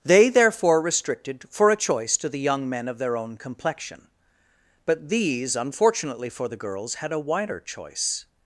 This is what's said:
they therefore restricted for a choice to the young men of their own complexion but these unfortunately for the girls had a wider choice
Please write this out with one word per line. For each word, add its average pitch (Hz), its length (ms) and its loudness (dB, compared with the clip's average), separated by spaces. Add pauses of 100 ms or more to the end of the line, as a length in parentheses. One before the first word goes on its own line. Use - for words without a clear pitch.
they 202 260 8
therefore 214 520 4
restricted 135 680 -4
for 208 200 4
a 214 60 4
choice 120 420 -2
to 156 120 -6
the 139 100 -6
young 139 280 0
men 123 200 -4
of 123 100 -8
their 123 180 -2
own 113 220 -6
complexion - 720 -8 (760)
but 160 240 -2
these 139 460 0
unfortunately 135 760 0
for 123 180 -6
the 117 100 -8
girls 101 380 -8
had 156 160 -8
a 156 80 -4
wider 156 400 -4
choice - 680 -8 (200)